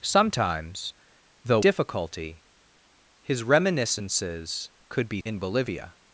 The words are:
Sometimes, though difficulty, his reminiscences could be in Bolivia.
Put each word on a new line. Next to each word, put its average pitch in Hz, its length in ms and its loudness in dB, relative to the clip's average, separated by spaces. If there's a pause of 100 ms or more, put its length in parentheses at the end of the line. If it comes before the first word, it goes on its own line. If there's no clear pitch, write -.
Sometimes, 92 920 0 (520)
though 117 160 6
difficulty, 85 800 0 (760)
his 127 220 -2
reminiscences 110 1300 0 (180)
could 123 200 -2
be 101 160 -4
in 110 140 -6
Bolivia. 95 560 -2 (200)